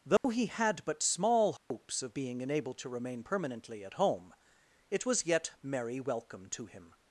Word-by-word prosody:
Though 220 +7 +6
he 235 -1 +2
had 215 +1 +1
but 155 -1 -1
small 215 0 +6
hopes - - -4
of 130 -4 -8
being 125 -1 -4
enabled 135 -1 -2
to 135 - -7
remain 125 -1 -6
permanently 120 - -4
at 95 - -12
home, - - +1 0.6
it 195 +6 -1
was 250 -7 +4
yet 165 -1 +2
merry 130 -2 -3
welcome 115 -6 -5
to - - -5
him. - - -20
140 Hz, 175 wpm, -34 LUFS, 125-200 Hz, 0.6 s, Though